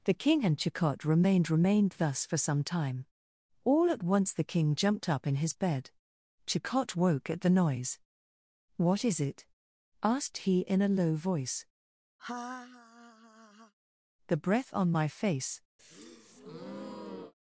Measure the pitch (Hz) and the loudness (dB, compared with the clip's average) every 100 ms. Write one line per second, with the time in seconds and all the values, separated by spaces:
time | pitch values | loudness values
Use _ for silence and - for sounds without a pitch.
0 | - 180 277 311 208 147 170 - 160 135 | 0 0 2 2 2 0 -2 0 -2 0
1 | 147 160 190 190 156 160 185 208 202 - | 2 4 4 4 2 2 4 4 2 0
2 | 160 131 - 160 - 147 143 175 139 127 | -2 -2 -4 -2 0 -2 -2 -2 -4 -6
3 | - _ _ _ _ _ - 294 349 311 | -10 _ _ _ _ _ 2 4 2 0
4 | 175 196 190 - 160 170 151 147 202 208 | 2 2 0 -2 -2 0 0 2 0 0
5 | - 139 147 139 160 - 190 139 - _ | -2 -2 -2 -2 -2 -2 -2 -2 -6 _
6 | _ _ _ _ - - - 254 262 170 | _ _ _ _ -6 -6 -2 -2 -2 0
7 | 180 139 - 175 180 185 165 123 127 - | 2 0 -2 0 2 4 4 0 -6 -10
8 | _ _ _ _ _ _ _ - 175 202 | _ _ _ _ _ _ _ -2 0 2
9 | 247 165 139 - - _ _ _ _ _ | 0 0 -4 -4 -20 _ _ _ _ _
10 | 208 262 - - 196 185 - 190 202 190 | -2 0 -4 -4 0 2 2 0 2 2
11 | 170 160 175 170 127 - - _ _ _ | 2 0 -2 -4 -4 -8 -12 _ _ _
12 | _ _ - 240 247 254 247 247 233 233 | _ _ -12 -10 -10 -14 -16 -20 -20 -20
13 | 233 226 226 220 220 208 226 _ _ _ | -20 -20 -20 -20 -20 -20 -20 _ _ _
14 | _ _ - 160 180 220 - - 180 165 | _ _ -2 -2 2 0 0 0 2 2
15 | 156 - 214 139 - - _ _ - - | 0 -2 -2 -2 -6 -12 _ _ -20 -20
16 | - - - - - - 190 - 135 - | -20 -20 -20 -20 -18 -16 -14 -14 -14 -14
17 | 98 95 151 _ _ | -14 -14 -16 _ _